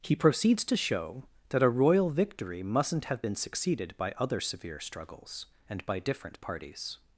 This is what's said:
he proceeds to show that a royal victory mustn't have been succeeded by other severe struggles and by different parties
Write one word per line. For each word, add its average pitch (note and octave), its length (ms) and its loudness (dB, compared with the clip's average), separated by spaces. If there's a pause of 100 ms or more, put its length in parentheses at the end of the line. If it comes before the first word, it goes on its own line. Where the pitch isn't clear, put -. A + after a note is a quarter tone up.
he - 140 0
proceeds G#3 500 4
to B3+ 100 0
show F#2+ 500 -4 (240)
that C3+ 120 4
a C3 80 8
royal D#3+ 400 6
victory A2 540 -2
mustn't C3 420 0
have B2 180 -4
been G#2 140 -2
succeeded G#2+ 640 -4
by F#2 200 -4
other B2+ 220 -2
severe D#2+ 400 -8
struggles - 680 -14 (220)
and G2+ 160 -8
by G2 140 -2
different - 420 -6
parties - 580 -10 (180)